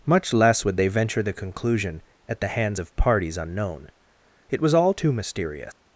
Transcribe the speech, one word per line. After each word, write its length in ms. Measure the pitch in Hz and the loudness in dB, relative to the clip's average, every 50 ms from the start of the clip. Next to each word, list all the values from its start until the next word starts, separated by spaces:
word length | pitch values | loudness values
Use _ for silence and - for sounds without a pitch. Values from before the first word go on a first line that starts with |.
| - | 2
Much 280 | 147 165 185 - - - | 2 2 2 2 2 2
less 320 | 113 113 113 110 - | 4 6 6 4 4
would 140 | - 104 92 | 0 0 0
they 100 | 90 95 | 2 0
venture 360 | 95 98 110 113 110 - 113 | 2 2 0 0 0 -2 -2
the 100 | 104 104 | -2 -4
conclusion, 680 | 92 - 101 92 90 - - 120 120 107 98 90 78 82 - _ _ _ _ | -4 -6 -10 -10 -10 -4 -2 0 0 0 -2 -4 -8 -10 -16 _ _ _ _
"at 140 | - 113 _ | -12 -6 _
the 60 | 104 | -6
hands 340 | 95 - 120 113 104 104 90 | -4 -2 -2 -2 -2 -2 -4
of 160 | 85 - _ | -6 -6 _
parties 400 | - - 127 117 104 87 80 80 87 | 2 4 4 4 4 2 -2 -4 -6
unknown." 520 | 80 82 87 101 107 95 80 69 - - _ _ _ _ _ _ _ _ _ _ _ _ | -8 -6 -6 -4 -4 -4 -6 -10 -14 -20 _ _ _ _ _ _ _ _ _ _ _ _
It 120 | - - | -4 0
was 140 | 156 156 151 | 2 4 4
all 200 | 165 170 190 196 | 4 4 2 0
too 180 | - - 156 | 2 0 0
mysterious. 600 | 127 113 95 - - - 87 78 76 73 57 - - _ _ _ _ | 0 0 -4 -6 -6 -6 -6 -6 -6 -10 -12 -14 -16 _ _ _ _